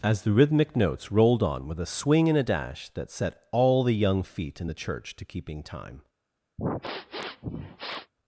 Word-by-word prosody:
As 105 -2 +1
the 110 - +1
rhythmic 150 +6 +5
notes 95 - 0
rolled 115 +2 +5
on 70 -7 -3
with 80 +2 -8
a 90 - -4
swing 155 - +3
and 160 - +4
a 150 - +5
dash 85 - -4
that - - -8
set - - -6
all 130 +2 +4
the 120 -1 +3
young 95 -3 +1
feet 75 -5 -10
in 85 - -6
the 80 -2 -8
church - - -8
to - - -13
keeping 75 -1 -11
time. - - -14
105 Hz, 175 wpm, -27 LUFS, 85-130 Hz, -, rhythmic